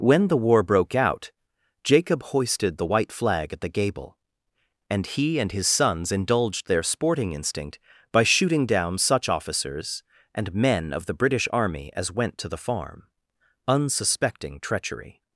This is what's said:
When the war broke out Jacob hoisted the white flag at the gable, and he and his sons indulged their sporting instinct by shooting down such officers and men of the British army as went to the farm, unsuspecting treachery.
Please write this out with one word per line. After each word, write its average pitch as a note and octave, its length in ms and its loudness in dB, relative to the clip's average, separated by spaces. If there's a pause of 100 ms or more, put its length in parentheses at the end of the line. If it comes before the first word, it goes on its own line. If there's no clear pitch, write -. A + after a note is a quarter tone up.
When D#3 280 4
the E3+ 80 4
war A2+ 260 6
broke F#2+ 320 4
out B2 340 2 (540)
Jacob D3+ 400 4
hoisted G#2+ 560 -2
the F2 80 0
white G#2 260 0
flag F2 400 -2
at - 80 -10
the F#2+ 80 -6
gable, F2 500 -4 (720)
and G2+ 160 -2
he D3+ 360 -2
and F#2+ 100 -2
his F#2+ 160 -2
sons F2 460 0
indulged G#2+ 560 0
their E2+ 140 2
sporting D3 500 -2
instinct D2 460 -8 (340)
by A2+ 100 6
shooting D#3+ 420 2
down F#2 320 0
such B2+ 300 0
officers - 760 -6 (280)
and F#2+ 220 -6
men G2 380 0
of D#2+ 140 -6
the F#2+ 60 -6
British B2 380 0
army F2+ 460 -2
as F2+ 160 -6
went A2 260 -4
to - 100 -10
the - 120 -8
farm, E2+ 460 -6 (640)
unsuspecting B2+ 920 -2
treachery. - 600 -6 (120)